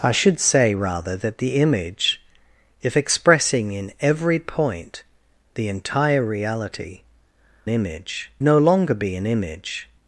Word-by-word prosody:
I - - +4
should 195 -6 +4
say 120 -7 +5
rather 90 -2 -4
that 110 +2 -5
the 130 +1 -3
image, 115 - +1 0.6
if 125 +4 -2
expressing 140 -7 +4
in 100 0 -8
every 165 +3 +2
point 145 - -5 0.5
the 110 -2 -4
entire 140 +7 0
reality, 110 -1 -6 0.7
image 100 -9 -5
no 150 +1 +5
longer 170 -2 +4
be 100 -3 -4
an 95 +3 -5
image. 100 -9 -5
115 Hz, 125 wpm, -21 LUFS, 100-150 Hz, 0.7 s, say